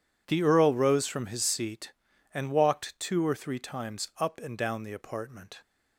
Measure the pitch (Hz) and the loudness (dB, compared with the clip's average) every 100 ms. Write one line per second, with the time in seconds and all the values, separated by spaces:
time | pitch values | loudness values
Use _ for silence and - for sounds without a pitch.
0 | _ _ - 160 165 160 156 123 135 143 | _ _ -2 2 6 8 6 6 4 4
1 | 135 143 110 117 - - 113 110 - _ | 0 -6 -6 -4 -4 -2 -6 -8 -18 _
2 | _ _ _ 139 135 143 151 143 - _ | _ _ _ -8 -2 4 4 2 -6 _
3 | - 180 160 143 151 127 - 131 113 107 | -2 0 0 -2 -4 -8 -6 -10 -10 -8
4 | - - 160 - 151 113 113 113 107 104 | -12 -4 -6 -4 -12 -4 -4 -4 -8 -12
5 | - 113 117 117 92 - _ _ _ | -10 -10 -10 -14 -18 -20 _ _ _